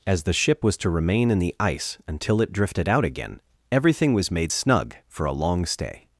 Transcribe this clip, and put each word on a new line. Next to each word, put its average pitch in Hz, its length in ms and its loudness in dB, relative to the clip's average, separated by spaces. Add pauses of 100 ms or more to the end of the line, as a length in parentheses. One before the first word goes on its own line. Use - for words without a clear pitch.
As 92 180 2
the 90 100 0
ship - 320 0
was 107 140 2
to - 120 -2
remain 90 400 2
in 104 100 2
the 87 200 0
ice 104 380 -4 (100)
until 107 340 -2
it 95 120 0
drifted 101 340 -2
out 117 160 2
again, 104 380 -6 (280)
everything 147 440 2
was 98 180 0
made 82 220 0
snug 85 440 0 (140)
for - 160 -6
a 71 80 -2
long 85 320 0
stay. - 440 -8 (120)